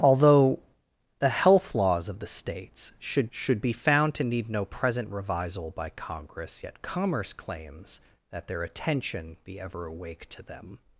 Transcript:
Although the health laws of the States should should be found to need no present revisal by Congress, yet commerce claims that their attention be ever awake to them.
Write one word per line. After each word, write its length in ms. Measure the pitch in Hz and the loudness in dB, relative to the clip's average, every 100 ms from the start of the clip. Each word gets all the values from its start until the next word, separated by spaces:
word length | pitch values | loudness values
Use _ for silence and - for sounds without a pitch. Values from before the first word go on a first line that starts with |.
Although 580 | 143 135 147 143 135 - _ _ _ _ _ _ | 6 8 8 8 6 2 _ _ _ _ _ _
the 100 | 135 | 0
health 460 | - 185 190 - | 4 8 6 6
laws 340 | 123 95 87 85 | 0 2 2 -2
of 80 | 95 | -8
the 100 | - | -4
States 680 | - - 92 101 - - - | -2 -4 -8 -10 -10 -10 -10
should 320 | - - 117 | -2 0 -2
should 340 | - - 113 | -4 -2 0
be 100 | 123 | 0
found 440 | - - 147 151 - | 0 2 4 2 0
to 80 | |
need 260 | 123 120 113 | -2 -2 -2
no 160 | 107 98 | -4 -4
present 440 | - 127 120 104 | -2 0 0 -4
revisal 600 | 101 98 87 87 92 80 | -6 -4 -4 -2 -6 -8
by 200 | 80 80 | -8 -8
Congress, 760 | - - 80 76 - 82 - | -8 -10 -10 -10 -10 -8 -8
yet 180 | 90 - | -8 -12
commerce 520 | - 180 190 131 95 | -8 -4 -2 -2 -4
claims 680 | - - 82 78 76 98 - _ _ _ | -8 -10 -10 -12 -14 -14 -14 _ _ _
that 160 | 87 - | -12 -6
their 160 | 87 | -6
attention 720 | 85 - - 143 - 98 80 82 | -6 -4 -2 -2 -2 -8 -10 -16
be 160 | - 95 | -14 -12
ever 260 | 92 87 | -10 -8
awake 440 | 82 82 85 - - | -10 -8 -10 -12 -14
to 120 | - | -14
them. 380 | - - 87 110 _ | -14 -16 -16 -18 _